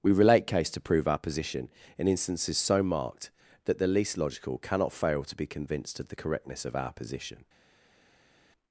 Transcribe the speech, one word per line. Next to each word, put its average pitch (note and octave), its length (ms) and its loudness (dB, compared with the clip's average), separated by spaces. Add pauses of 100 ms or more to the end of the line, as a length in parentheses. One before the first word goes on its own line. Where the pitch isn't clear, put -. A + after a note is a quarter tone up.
We G2 80 6
relate G#2 360 8
case E2+ 240 2
to F2 100 -8
prove D#2+ 260 2
our D2+ 120 2
position C#2+ 500 -6 (280)
in F2 100 0
instances F2+ 500 0
so G2 240 2
marked, D#2 500 -4 (340)
that - 120 0
the F#2 100 2
least G2 300 0
logical C2+ 400 -2
cannot F#2+ 340 0
fail D2 320 0
to - 120 -12
be D#2+ 100 -4
convinced D2 540 -8
of - 100 -10
the - 60 -12
correctness C#2+ 500 -6
of B1+ 120 -6
our C2 180 -4
position. - 500 -12 (1300)